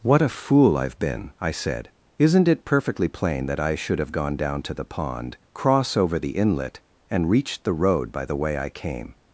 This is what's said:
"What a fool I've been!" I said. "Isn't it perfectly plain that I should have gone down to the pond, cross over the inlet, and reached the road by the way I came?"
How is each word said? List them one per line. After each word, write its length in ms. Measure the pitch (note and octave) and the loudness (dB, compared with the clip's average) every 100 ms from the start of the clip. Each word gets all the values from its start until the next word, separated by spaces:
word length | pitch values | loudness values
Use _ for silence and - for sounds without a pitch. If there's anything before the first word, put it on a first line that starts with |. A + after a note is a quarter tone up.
"What 180 | A2 D3 | 4 4
a 80 | D3 | 4
fool 480 | - - C#3 B2+ C#2 | -2 4 6 6 4
I've 200 | C2 - | -2 -4
been!" 340 | D2+ A#1 C#2+ - | -4 -4 -10 -6
I 120 | E2+ | -6
said. 380 | - F2 A#1+ - _ _ - | -4 -6 -6 -10 _ _ 0
"Isn't 300 | D#3 F#3 E3+ | 4 6 4
it 160 | D#3 | 2
perfectly 440 | - C#3 - G#2 F2 | 2 0 0 -2 -2
plain 400 | - F2+ C#2 C2+ | 0 -2 -2 -2
that 120 | C#2 | -2
I 160 | D#2 D#2 | -2 -2
should 220 | - D#2+ | -2 -2
have 140 | C#2+ | -2
gone 240 | D#2 D2 C#2+ | -2 -2 -2
down 260 | C#2+ C#2+ | -4 -4
to 100 | - | -6
the 120 | C#2 C2 | -8 -8
pond, 500 | - D2 B1 B1 - _ | -6 -6 -6 -10 -12 _
cross 460 | - C3+ C3+ B2+ A2 | -2 2 2 2 0
over 200 | F2+ E2 | 2 0
the 180 | C#2+ - | -2 0
inlet, 440 | G#2+ D2+ C2 - _ _ _ | 0 0 -4 -10 _ _ _
and 200 | G2 E2 | -2 2
reached 340 | A#2 C#3 - | 2 0 -6
the 100 | - | -4
road 380 | D#2+ F#2 E2 A#1+ | 0 2 2 -2
by 120 | C#2 C2+ | -8 -4
the 100 | C#2+ | -2
way 220 | D#2 C#2+ | -2 -2
I 120 | C#2 | -6
came?" 460 | - F2 B1 - - _ | -8 -8 -8 -10 -18 _